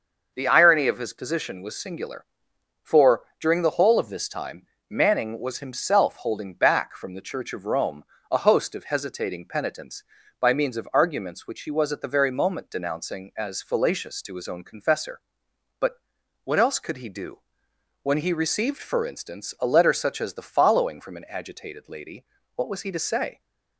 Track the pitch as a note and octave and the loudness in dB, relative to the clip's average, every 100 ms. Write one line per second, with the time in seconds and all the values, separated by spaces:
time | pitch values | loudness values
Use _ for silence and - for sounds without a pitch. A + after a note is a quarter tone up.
0 | _ _ _ - B2+ C#3 F3 D#3 C3 A2 | _ _ _ -4 4 8 8 8 2 0
1 | A#2 - B2+ D#3+ - F#2 G2 - G3 D#3+ | -8 -8 -4 -4 -4 -8 -10 -10 -10 -8
2 | E2 A#1+ _ _ _ _ _ _ _ D#3 | -8 -10 _ _ _ _ _ _ _ 8
3 | C3+ A#2 _ _ D#3+ E3+ E3 - G3+ A3+ | 8 6 _ _ 0 2 2 4 4 4
4 | A2+ F#2+ - F#2+ C#2 E2+ _ _ _ G#2+ | 0 -6 -6 -6 -8 -10 _ _ _ 0
5 | F3 F#3 A2 A2+ B2+ B2 C3+ B2 - G3+ | 2 2 -4 -6 -8 -8 -12 -10 0 2
6 | B2+ - A#2+ G#2 G2 F2+ C3 D#3+ - - | 2 -2 -4 -4 -6 2 2 2 -2 -10
7 | G2 F#2 - C3+ A#2+ A2 G2 C3 G#2 D2 | -10 -10 -8 -8 -8 -8 -2 0 0 -4
8 | _ _ _ C3 G3+ F3+ - - - C#3+ | _ _ _ 2 4 4 0 -12 -6 -6
9 | C3 - G#2 F2 F2 D3+ A#2 - C#2+ - | -4 -6 -6 -6 -6 -6 -6 -8 -16 -18
10 | _ _ _ _ B2 C3+ C#3+ A2+ G#2 C3+ | _ _ _ _ 2 2 0 -2 0 2
11 | E3+ C#3+ F#2 F2+ - A2+ - D3+ D3 D3 | 2 0 -8 -10 -12 -10 -4 -2 0 -2
12 | C3 C#3 C3+ B2+ F3+ D#3+ - F#2 F2 E2 | -2 2 2 2 -2 -2 -6 -6 -4 -6
13 | - G2 F#2+ - G#2 F#2+ - A#2 C3 F#3+ | -8 -10 -10 -8 -8 -8 -4 0 0 0
14 | - - - F#2 F#2+ F2+ - A2 - D3+ | -8 -12 -10 -10 -8 -10 -12 -4 0 0
15 | - - _ _ _ _ _ _ C3+ - | -2 -14 _ _ _ _ _ _ -4 -4
16 | _ _ _ _ - D#3 B3 - - C3+ | _ _ _ _ -2 2 2 0 -6 -8
17 | A#2+ G2 F2 - _ _ _ _ _ _ | -8 -8 -10 -12 _ _ _ _ _ _
18 | C#3 D3 E3+ D#3+ D#3+ - A#3+ C#4 - A#2 | -2 0 0 -2 -2 -2 -2 -4 -2 -2
19 | D#2 C#2 - F2+ - - B2 D3+ E3+ C#3 | -2 -6 -12 -12 -12 -4 4 6 6 2
20 | C#3+ - A2 - - - D#3+ G#3+ F#2 D2+ | -4 -4 -8 -8 -2 4 4 4 0 -4
21 | G2 F#2 - G2 F#2 F2 F2 D2 D2 D#2 | -14 -14 -10 -10 -10 -12 -14 -14 -14 -14
22 | D2+ G#2 _ _ _ - C4 F#3+ G3 E3+ | -12 -16 _ _ _ -6 -4 -4 -6 -6
23 | - A#3 - - _ _ _ | -4 -4 -4 -10 _ _ _